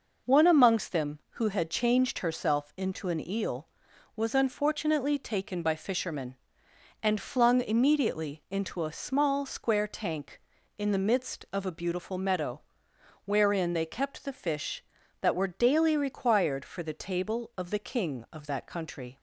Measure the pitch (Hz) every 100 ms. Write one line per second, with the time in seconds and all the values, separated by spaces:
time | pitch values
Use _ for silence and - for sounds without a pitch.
0 | _ _ - 277 339 311 247 226 - 170
1 | 147 151 _ - 220 190 165 - 240 247
2 | 254 - 170 160 165 147 - - 190 185
3 | 185 165 - 220 180 127 - _ _ -
4 | _ - 220 269 269 - 294 302 302 302
5 | 277 285 - 202 - 180 160 156 - 185
6 | 180 147 127 127 _ _ _ _ - _
7 | 214 214 - 254 240 247 - 226 269 294
8 | 233 - 156 139 _ 196 196 185 156 -
9 | - 269 294 277 277 - - 208 208 -
10 | 196 160 - - _ _ _ - 208 196
11 | 196 247 - - - 196 190 160 170 175
12 | - 185 190 180 139 131 _ _ _ _
13 | - _ - 208 208 202 175 170 160 -
14 | 277 - 285 262 175 147 - - _ _
15 | _ _ 185 143 190 - 240 302 320 302
16 | 277 - 247 214 165 139 - - 156 151
17 | - 180 185 233 233 - 175 208 - 247
18 | 175 127 - 151 147 139 - 175 160 -
19 | 123 131